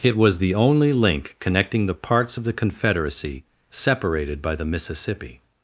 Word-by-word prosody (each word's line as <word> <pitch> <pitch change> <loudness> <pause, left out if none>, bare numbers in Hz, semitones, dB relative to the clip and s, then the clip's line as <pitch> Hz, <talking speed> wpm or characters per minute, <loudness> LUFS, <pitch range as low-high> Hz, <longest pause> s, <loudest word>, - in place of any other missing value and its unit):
It 125 -3 +4
was 105 -5 +5
the 95 -1 +1
only 145 +6 +4
link 100 - +1
connecting 95 +4 +1
the 95 - -1
parts 120 +5 0
of 120 - -6
the 115 -1 -2
Confederacy 80 - -2 0.3
separated 75 -2 -1
by 80 +1 -3
the 80 - -7
Mississippi. 75 -6 -5
95 Hz, 160 wpm, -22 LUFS, 80-115 Hz, 0.3 s, was